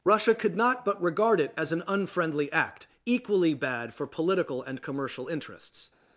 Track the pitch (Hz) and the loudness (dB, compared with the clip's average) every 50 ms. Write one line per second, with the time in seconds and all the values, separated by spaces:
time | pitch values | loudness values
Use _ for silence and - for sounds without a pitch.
0 | _ 180 214 208 - 233 220 226 - 202 170 196 226 247 247 247 - 196 196 196 | _ 4 4 6 6 4 4 4 2 0 2 2 2 2 2 2 -2 -2 -2 0
1 | 175 175 156 196 214 226 220 175 143 131 - 147 160 147 165 165 175 - 196 202 | 0 0 2 2 4 4 4 4 2 -2 -2 -4 -2 -2 -2 -2 -2 -2 0 0
2 | 190 - - 175 170 160 147 147 147 139 - 160 135 120 - - - _ _ _ | -2 -2 0 -2 0 0 0 -2 -2 0 0 -2 -2 -2 -6 -16 -20 _ _ _
3 | _ 240 240 247 247 - 208 190 175 160 151 127 139 135 127 117 117 113 - - | _ 0 0 0 0 0 2 2 4 2 2 0 -2 -4 -4 -4 -6 -8 -8 -8
4 | 147 135 - - 160 175 190 185 156 - 139 127 127 131 131 127 - - 135 139 | -10 -8 -4 -2 0 2 2 2 0 -2 -4 -6 -6 -6 -8 -8 -8 -6 -6 -4
5 | 139 - - - 131 131 170 147 - - 95 - - - - - - - _ _ | -4 -4 -6 -6 -6 -6 -6 -6 -6 -8 -14 -14 -14 -12 -10 -10 -12 -12 _ _
6 | _ _ _ | _ _ _